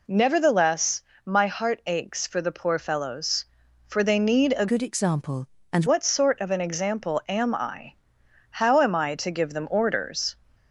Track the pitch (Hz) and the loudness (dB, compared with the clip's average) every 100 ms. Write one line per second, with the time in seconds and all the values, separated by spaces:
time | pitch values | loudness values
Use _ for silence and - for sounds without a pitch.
0 | - 196 247 330 302 202 160 160 - - | 0 2 4 4 4 6 4 2 -2 -4
1 | _ _ - 196 202 - 226 233 - 170 | _ _ -2 0 0 -2 -2 -2 -4 -4
2 | - - - 180 170 - 175 165 - 151 | -4 -10 -4 -2 -4 -4 -2 -2 -2 -4
3 | 139 123 156 - - _ _ _ _ 208 | -4 -6 -6 -6 -6 _ _ _ _ 0
4 | 208 208 214 247 285 214 202 233 254 - | 2 2 4 4 2 2 0 0 -2 -2
5 | 190 151 147 135 127 - _ 175 170 339 | 0 0 -2 -8 -8 -16 _ 0 2 0
6 | - - 277 - 190 190 175 165 190 214 | 0 0 0 0 -2 -2 -2 -4 -4 -4
7 | 175 151 - 202 240 190 117 92 - _ | -2 -4 -2 -2 -2 -2 -6 -8 -18 _
8 | _ _ _ _ _ - 226 277 254 170 | _ _ _ _ _ 0 4 4 4 2
9 | 147 151 180 170 151 151 156 202 226 104 | 0 -2 -4 -2 -2 -2 -2 0 0 -2
10 | 73 - - - _ _ _ | -4 -6 -8 -8 _ _ _